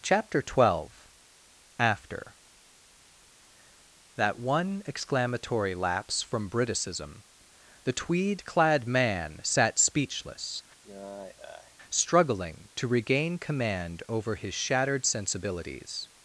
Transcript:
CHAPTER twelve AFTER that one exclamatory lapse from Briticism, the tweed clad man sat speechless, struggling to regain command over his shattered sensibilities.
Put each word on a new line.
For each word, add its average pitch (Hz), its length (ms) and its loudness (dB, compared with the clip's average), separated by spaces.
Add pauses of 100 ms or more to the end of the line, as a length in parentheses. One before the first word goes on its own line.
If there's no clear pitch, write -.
CHAPTER 190 380 2
twelve 90 680 2 (680)
AFTER - 580 -2 (1800)
that 107 240 0
one 175 480 0
exclamatory 123 880 -2
lapse 90 480 0
from 104 260 -4
Briticism, 95 720 -4 (640)
the 131 100 0
tweed 185 500 0
clad 151 440 4
man 101 560 0
sat - 340 2
speechless, - 880 0 (1300)
struggling 104 840 2
to - 140 -4
regain 135 500 2
command 95 680 -4
over 110 260 -2
his 95 200 -6
shattered 135 520 0
sensibilities. 90 1000 -4 (160)